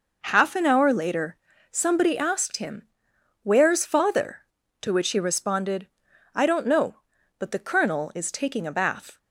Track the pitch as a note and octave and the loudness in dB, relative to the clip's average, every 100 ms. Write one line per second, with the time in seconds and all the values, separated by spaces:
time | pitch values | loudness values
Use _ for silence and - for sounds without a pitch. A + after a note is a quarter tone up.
0 | _ _ - G3+ D4 F#4+ D#4+ C4 C#4+ A#3 | _ _ 2 2 2 2 2 4 4 2
1 | D#3+ E3+ D#3+ - _ _ _ - E4+ E4+ | -2 -4 -6 -10 _ _ _ -4 0 2
2 | F4+ - D4+ F#4+ - - D#3+ - _ _ | 2 0 -2 -2 -4 -6 -10 -12 _ _
3 | _ _ _ _ G3+ A3 D#4 E4+ - D4+ | _ _ _ _ 2 6 6 4 2 2
4 | F#4+ G4+ - - _ _ _ _ - F3+ | 2 -2 -6 -12 _ _ _ _ -2 -2
5 | F3+ G#3 F3+ - G#3 F#3+ G3 F#3+ F#3+ _ | 0 -2 -2 -4 -2 -2 -2 -6 -8 _
6 | _ _ _ - D4 E4 A#3+ D#4 D3+ - | _ _ _ -2 0 0 2 0 0 -6
7 | _ _ _ _ F#3+ F#3+ - F#4+ C#4 D#3 | _ _ _ _ -8 -6 -2 0 0 -2
8 | D#3 F3 E3 - C#4 A#3+ D#3+ E3 F#3 - | -6 -8 -8 -4 -4 -4 -4 -2 -2 -4
9 | - _ _ | -16 _ _